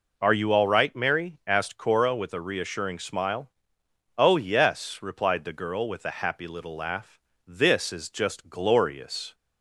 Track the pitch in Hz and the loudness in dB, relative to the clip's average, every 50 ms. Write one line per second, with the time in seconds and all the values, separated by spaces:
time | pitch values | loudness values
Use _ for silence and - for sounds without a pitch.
0 | _ _ _ _ 101 104 110 107 107 107 107 104 104 98 104 107 135 139 _ 127 | _ _ _ _ 2 2 2 2 2 4 4 4 6 6 6 4 4 2 _ -4
1 | 123 135 143 160 170 180 160 _ _ 101 101 101 98 - - - - 120 110 110 | -2 0 0 0 -2 -8 -14 _ _ 0 0 0 0 -2 -12 -6 0 2 4 4
2 | 120 127 127 117 98 87 - 87 85 95 98 92 87 - - 110 101 95 87 85 | 4 2 0 -2 -6 -6 -6 -8 -8 -6 -6 -6 -6 -6 -6 -6 -6 -6 -6 -8
3 | - - - 95 92 95 104 123 139 _ _ _ _ _ _ _ _ _ _ _ | -10 -6 -4 -4 -2 -2 -4 -6 -8 _ _ _ _ _ _ _ _ _ _ _
4 | _ _ _ - 131 175 190 160 107 92 101 123 151 110 - - - - - - | _ _ _ 4 4 4 4 2 0 0 2 4 4 4 2 -2 -10 -12 -12 -10
5 | - 95 90 - 101 95 90 85 76 85 78 78 90 85 90 104 117 117 95 - | -10 -12 -6 0 2 2 2 0 -2 -8 -10 -8 -8 -6 -4 -4 -4 -4 -6 -8
6 | - - - - - 87 - - 87 85 82 85 82 85 80 80 78 82 87 98 | -8 -10 -8 -4 -4 -4 -4 -6 -10 -10 -10 -10 -10 -10 -10 -8 -6 -6 -6 -8
7 | 117 _ _ _ _ _ _ _ _ - 87 87 135 175 135 90 - - - 85 | -8 _ _ _ _ _ _ _ _ -20 0 2 4 4 4 2 0 -6 -8 -10
8 | 78 - _ - 110 95 - - _ 90 - 90 90 107 117 120 95 76 69 67 | -12 -12 _ -2 -2 -2 -2 -6 _ -16 -10 -2 2 4 6 6 4 2 -2 -10
9 | 64 - - - - - _ _ _ _ _ _ | -14 -10 -10 -10 -10 -12 _ _ _ _ _ _